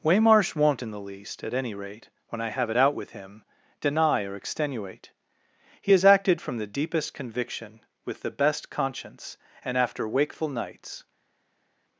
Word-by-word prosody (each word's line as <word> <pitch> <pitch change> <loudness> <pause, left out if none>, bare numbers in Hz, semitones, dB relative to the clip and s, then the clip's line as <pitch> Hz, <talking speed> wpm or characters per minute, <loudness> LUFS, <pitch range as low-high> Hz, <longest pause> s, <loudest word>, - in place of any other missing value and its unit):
"Waymarsh 215 +4 +6
won't 150 -4 +3
in 110 -3 -6
the 105 - -8
least, 100 0 -10
at - - -5
any 125 -3 -2
rate, 100 +2 -10 0.2
when 115 - -6
I 115 - -2
have 120 +1 -2
it 115 - -1
out 135 +3 +5
with - - -8
him, 100 +3 -14 0.4
deny 155 -4 +2
or 100 0 -6
extenuate. 115 -3 -5 0.7
He 200 - +3
has 190 0 +6
acted 195 -3 +7
from 120 - -5
the 105 - -4
deepest 150 +9 -3
conviction, 115 -3 -6 0.2
with - - -7
the - - -4
best 145 +1 0
conscience 135 -1 -5 0.3
and 125 0 -1
after 125 -3 0
wakeful 145 +5 -1
nights. 120 -4 -8
125 Hz, 165 wpm, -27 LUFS, 110-150 Hz, 0.7 s, acted